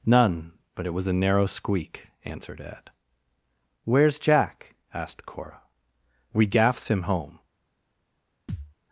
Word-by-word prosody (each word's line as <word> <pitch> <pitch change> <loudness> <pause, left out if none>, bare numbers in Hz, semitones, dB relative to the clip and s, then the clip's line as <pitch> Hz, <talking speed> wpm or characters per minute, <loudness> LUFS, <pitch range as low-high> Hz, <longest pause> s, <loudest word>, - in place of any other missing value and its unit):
"None, 95 -9 +3 0.2
but 90 - -7
it 85 - -5
was 95 +2 -4
a 95 - 0
narrow 95 +2 +2
squeak," 95 -3 -5 0.2
answered - - -11
Ed. - - -15 0.9
"Where's 145 +5 +4
Jack?" 150 0 +1 0.2
asked - - -9
Cora. - - -14 0.7
"We 110 0 +4
gaffs 115 +4 +2
him 100 -5 0
home." 85 -6 -4
100 Hz, 115 wpm, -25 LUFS, 90-120 Hz, 0.9 s, Where's